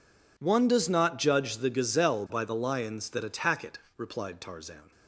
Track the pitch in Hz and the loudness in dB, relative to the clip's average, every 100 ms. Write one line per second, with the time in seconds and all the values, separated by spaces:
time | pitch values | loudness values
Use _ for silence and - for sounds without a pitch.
0 | _ _ _ _ 147 226 247 240 170 175 | _ _ _ _ 2 4 6 4 4 4
1 | 170 123 147 139 131 110 127 120 120 120 | 2 2 4 4 2 -2 -2 0 0 2
2 | 165 113 98 113 110 113 123 135 110 110 | 2 2 -2 -4 -2 -2 -2 -2 -4 -6
3 | - 120 107 - 170 156 - - _ - | -6 -6 -6 -2 -2 -2 -6 -14 _ -12
4 | 113 - 95 87 - 85 80 78 76 _ | -8 -6 -8 -10 -12 -12 -14 -18 -20 _